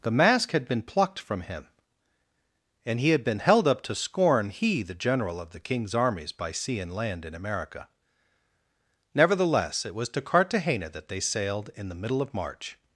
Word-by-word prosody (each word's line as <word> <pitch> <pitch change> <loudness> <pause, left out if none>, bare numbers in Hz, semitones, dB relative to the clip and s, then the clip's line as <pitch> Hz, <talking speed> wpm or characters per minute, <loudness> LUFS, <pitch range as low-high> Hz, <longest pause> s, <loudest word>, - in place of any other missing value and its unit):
The 115 - -2
mask 220 - +6
had 155 -7 0
been 125 -3 -1
plucked 195 - 0
from 105 -4 -6
him, 85 - -11 1.2
and 115 0 -2
he 145 +5 +4
had 155 -2 +4
been 115 -5 -1
held 210 - +6
up - - +2
to - - -5
scorn 135 - +2
he, 205 - 0
the 95 +2 -10
General 110 -3 -1
of 85 -1 -12
the - - -15
King's 120 -6 -4
Armies 115 - 0
by - - -7
Sea 125 -5 -3
and 90 -2 -8
Land 105 -5 -5
in 80 0 -11
America. 95 0 -7 1.3
Nevertheless, 170 +3 +3
it - - -8
was 120 +2 -5
to 140 - -4
Cartagena 175 - +2
that - - -14
they 95 -1 -7
sailed 100 +1 -2
in 100 -2 -10
the 90 - -10
middle 115 +10 -2
of 140 -1 -6
March. - - -8
115 Hz, 190 wpm, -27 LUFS, 100-160 Hz, 1.3 s, mask